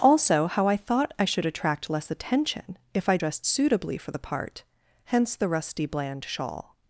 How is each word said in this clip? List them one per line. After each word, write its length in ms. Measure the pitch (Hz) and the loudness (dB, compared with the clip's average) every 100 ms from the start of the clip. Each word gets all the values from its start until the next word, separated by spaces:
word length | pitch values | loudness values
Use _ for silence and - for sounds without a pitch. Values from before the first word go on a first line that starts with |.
Also 460 | 269 311 - 156 165 | 8 6 4 2 2
how 200 | - 196 | 2 2
I 100 | 202 | 0
thought 360 | - 240 294 - | 0 0 0 0
I 60 | |
should 200 | 196 - | 0 0
attract 440 | 165 - 160 147 - | -2 -2 -2 -2 -2
less 200 | 156 - | -4 -4
attention 680 | 156 - 254 302 - - 185 _ | -10 0 0 0 -4 -10 -16 _
if 140 | 196 190 | -2 2
I 100 | |
dressed 320 | 185 156 - | 2 0 -2
suitably 520 | - - 285 208 160 - | -4 0 2 2 0 -8
for 140 | - | -8
the 80 | - | -10
part, 440 | - 143 - - _ _ _ _ | -6 -6 -6 -12 _ _ _ _
hence 300 | - 240 240 | 0 2 2
the 120 | - 190 | 0 0
rusty 380 | 160 - - | 0 -2 -4
bland 400 | 151 147 139 139 | -4 -2 -4 -8
shawl. 500 | - - 127 76 - _ | -8 -6 -6 -8 -14 _